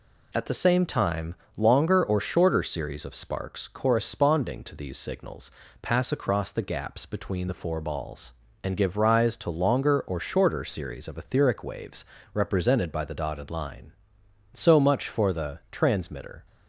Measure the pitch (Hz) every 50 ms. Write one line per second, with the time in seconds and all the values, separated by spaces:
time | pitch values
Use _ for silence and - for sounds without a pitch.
0 | _ _ _ _ _ _ - 117 - - 120 - - 185 180 180 180 - - 127
1 | 104 85 82 80 80 80 85 _ _ _ _ - 107 110 123 139 156 160 190 185
2 | 156 107 107 104 - - - 170 180 185 143 95 82 - - 85 76 73 73 76
3 | - 73 - - - _ - - - - - - - - _ - - 135 120 110
4 | - - - - 143 143 156 156 117 78 64 57 - - - - 73 67 65 -
5 | - - 64 - - - 50 - - - - - - - - - - - 120 123
6 | 127 - - - - - 101 101 95 - - - 98 - 85 69 71 - - -
7 | - - - 101 - - 98 92 90 90 90 - - 85 80 80 78 80 73 69
8 | 57 53 55 - - - - _ _ _ _ _ - - 95 87 101 90 98 104
9 | 107 110 113 117 117 117 110 - - 90 80 82 90 98 120 135 135 147 143 139
10 | - - 92 85 - - - 190 196 170 80 69 69 - - 80 71 64 58 64
11 | - - 71 78 - - - 131 143 131 113 - - 64 52 - 104 98 - -
12 | - - - - - - - 104 101 - - 92 85 113 135 120 90 80 73 80
13 | 78 73 - 78 78 78 78 73 71 73 85 80 76 69 67 - 78 80 - _
14 | _ _ _ _ _ _ _ _ _ _ - - - 170 160 151 139 139 143 -
15 | - - - - 107 95 87 80 78 73 71 - _ _ - - 165 139 110 95
16 | 87 - - 69 60 50 - - - - - _ _